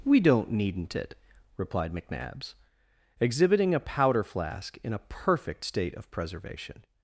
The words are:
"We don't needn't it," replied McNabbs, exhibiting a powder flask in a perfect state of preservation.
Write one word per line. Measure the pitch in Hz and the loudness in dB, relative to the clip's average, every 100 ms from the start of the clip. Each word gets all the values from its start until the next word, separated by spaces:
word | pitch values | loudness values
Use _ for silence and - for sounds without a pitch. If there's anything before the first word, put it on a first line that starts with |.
"We | 269 277 | 4 6
don't | 170 120 - | 8 6 4
needn't | 110 101 87 82 | 0 0 -2 -6
it," | - - - _ - _ - | -6 -8 -14 _ -20 _ -8
replied | 95 95 82 | -4 -2 -2
McNabbs, | 85 - 67 64 135 - - _ _ _ _ _ _ | -6 -8 -10 -8 -12 -16 -18 _ _ _ _ _ _
exhibiting | 120 123 180 202 190 | -2 4 4 4 4
a | 156 | 0
powder | - - 135 120 | -2 2 4 4
flask | 101 92 80 107 - - | 0 -4 -6 -6 -12 -10
in | - | -8
a | 107 | -8
perfect | _ - - 170 - 78 | _ -4 0 0 -2 -10
state | - 107 87 | -6 -4 -4
of | - - | -6 -10
preservation. | - 82 85 - 76 - - _ _ | -8 -8 -8 -12 -14 -14 -18 _ _